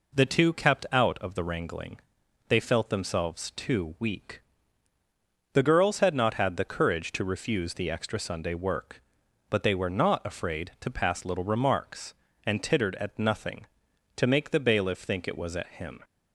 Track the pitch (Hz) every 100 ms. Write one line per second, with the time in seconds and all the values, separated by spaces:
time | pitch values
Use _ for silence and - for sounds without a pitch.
0 | _ 139 131 - 165 - 151 139 - 131
1 | 110 78 98 92 85 85 82 82 82 -
2 | _ _ _ _ _ 113 - 120 - 98
3 | 92 95 85 80 - - - 117 82 80
4 | 113 92 - - _ _ _ _ _ _
5 | _ _ _ _ _ 139 135 165 202 208
6 | 190 143 113 - 98 87 98 - 147 85
7 | - - 95 92 - 104 85 - 85 82
8 | - 110 - 82 85 85 92 80 - -
9 | _ _ _ _ _ 107 110 92 92 95
10 | 180 180 104 - 90 78 87 - 131 -
11 | 92 87 95 90 92 110 135 104 - -
12 | - _ _ _ - 104 - 156 101 92
13 | 104 - 110 104 - - - _ _ _
14 | _ - 123 139 - 156 123 107 92 90
15 | - 98 98 - 85 85 - - 85 60
16 | - _ _